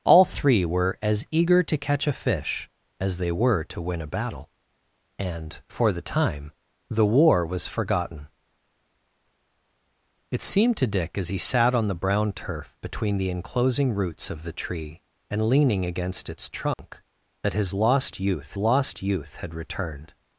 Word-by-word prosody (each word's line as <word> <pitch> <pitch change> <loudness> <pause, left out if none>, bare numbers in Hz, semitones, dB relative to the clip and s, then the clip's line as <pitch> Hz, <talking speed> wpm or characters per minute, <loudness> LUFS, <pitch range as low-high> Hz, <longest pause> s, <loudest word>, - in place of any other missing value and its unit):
All 185 +2 +9
three 130 - +2
were 90 +2 0
as 105 0 0
eager 170 +3 +5
to 160 -3 0
catch 145 +1 -1
a 145 - +2
fish 115 - -2 0.3
as 95 -1 -1
they 90 -1 -1
were 105 -1 +2
to - - -8
win 85 -1 -4
a 80 - -8
battle, 75 - -5 0.7
and, 85 -5 -6
for 115 -3 +1
the 85 -2 -6
time, 75 -3 -2 0.4
the 110 -1 +3
war 115 - +5
was 90 +2 0
forgotten. 90 -9 -3 2.0
It - - -2
seemed 225 +4 +5
to 130 - +2
Dick 95 -3 -2
as 90 -3 -1
he 95 - -2
sat 120 +6 +4
on 115 -3 +2
the 100 - -1
brown 100 +4 0
turf - - -8
between 105 -2 -3
the 95 -1 -1
enclosing 125 +8 0
roots 95 -5 -2
of 75 - -8
the 85 0 -8
tree, 80 -2 -6 0.3
and 110 +2 0
leaning 125 -9 +3
against 90 -1 -3
its - - -3
trunk, - - -5 0.4
that - - 0
his 100 -2 +1
lost 115 +2 +2
youth 95 +1 -3
lost 115 +4 +1
youth 90 -7 -3
had 85 - -9
returned. 80 -2 -7
100 Hz, 160 wpm, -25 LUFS, 85-120 Hz, 2.0 s, All